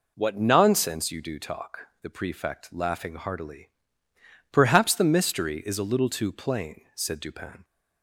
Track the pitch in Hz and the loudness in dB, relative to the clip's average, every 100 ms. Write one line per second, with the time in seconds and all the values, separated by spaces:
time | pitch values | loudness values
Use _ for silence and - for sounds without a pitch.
0 | _ - 107 101 113 135 208 202 - 80 | _ -2 -2 2 6 8 8 4 0 -4
1 | - 82 82 76 - - - - - _ | -6 -8 -10 -10 -10 -10 -10 -16 -20 _
2 | - - 95 85 78 78 - 87 87 85 | -16 -8 -8 -6 -8 -8 -14 -6 -4 -4
3 | 87 82 98 90 76 71 - _ _ _ | -8 -10 -8 -8 -10 -16 -20 _ _ _
4 | _ _ - - _ - 123 175 226 - | _ _ -20 -20 _ 4 6 6 4 2
5 | 175 170 180 - 80 78 101 101 98 127 | 4 4 2 -2 -4 -4 -6 -6 -2 0
6 | 127 - 101 - - 123 78 - _ - | 0 -2 -4 -4 -6 -4 -6 -14 _ -10
7 | - 78 78 - 80 92 - _ _ _ | -8 -6 -10 -12 -16 -16 -20 _ _ _